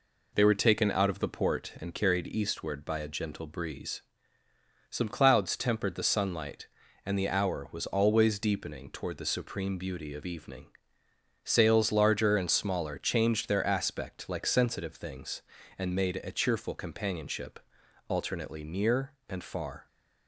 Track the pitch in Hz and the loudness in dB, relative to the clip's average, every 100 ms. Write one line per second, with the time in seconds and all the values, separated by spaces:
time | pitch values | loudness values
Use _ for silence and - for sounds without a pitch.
0 | _ _ _ - 104 101 117 104 104 - | _ _ _ 4 4 6 4 4 2 4
1 | 98 95 98 - 92 73 - - 82 - | 2 2 -4 0 0 0 -4 -10 -8 0
2 | 98 90 82 110 101 - 78 73 71 78 | 2 2 0 -2 -2 -4 -4 -6 -4 -4
3 | 76 - 80 - 80 87 82 71 - - | -4 -6 -6 -6 -8 -4 -6 -6 -8 -10
4 | _ _ _ _ _ _ _ _ _ - | _ _ _ _ _ _ _ _ _ -4
5 | 113 - 135 113 95 - 123 113 101 85 | -4 4 6 6 2 -2 -2 0 -2 -2
6 | 87 110 98 85 73 - - _ _ _ | 0 0 0 -2 -6 -10 -18 _ _ _
7 | - 101 95 98 98 78 69 82 - 98 | -4 -2 0 0 0 -2 -6 -8 -4 2
8 | 104 110 110 101 107 101 - 71 67 - | 4 6 4 4 0 0 -4 -10 -10 -6
9 | 90 80 80 - 85 101 95 95 92 90 | -6 -4 -4 -4 -6 -4 -2 -2 -4 -4
10 | 76 71 90 85 - 65 73 _ _ _ | -6 -6 -6 -8 -8 -12 -14 _ _ _
11 | _ _ _ _ - - 110 113 110 107 | _ _ _ _ 0 4 6 6 4 4
12 | 107 104 107 104 90 - 101 90 78 71 | 4 6 4 4 2 0 0 -2 -2 -4
13 | - 120 113 113 - 101 - 95 - - | 0 2 2 0 0 0 2 0 -2 -6
14 | - - - 87 - - 120 - 82 - | -8 -10 -6 -4 0 2 2 -2 -8 -8
15 | 82 69 - - _ - - - 92 90 | -10 -8 -10 -10 _ -20 -20 -6 -2 0
16 | 95 87 95 - - 117 - 80 92 - | 0 -2 -6 -2 0 0 -2 -6 -8 -4
17 | 104 87 76 - 64 - _ _ _ _ | -4 -4 -6 -8 -8 -12 _ _ _ _
18 | _ 92 - 87 80 78 76 92 107 123 | _ -2 -2 -6 -6 -8 -4 0 2 2
19 | 135 _ - 92 - 90 73 65 _ _ | -2 _ -10 -8 -6 -6 -6 -8 _ _
20 | _ _ | _ _